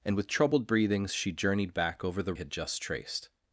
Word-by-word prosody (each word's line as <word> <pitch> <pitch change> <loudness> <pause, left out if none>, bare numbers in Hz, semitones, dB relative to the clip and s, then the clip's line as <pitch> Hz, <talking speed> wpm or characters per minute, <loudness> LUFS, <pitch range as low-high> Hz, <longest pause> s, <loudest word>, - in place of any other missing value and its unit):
And 105 - 0
with 100 0 -1
troubled 150 -1 +4
breathings 105 -3 +2
she 100 - 0
journeyed 95 +1 0
back 85 +1 -1
over 95 +2 -1
the 95 -1 -3
had 75 -3 -10
just - - -3
traced. - - -5
100 Hz, 205 wpm, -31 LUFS, 90-105 Hz, -, troubled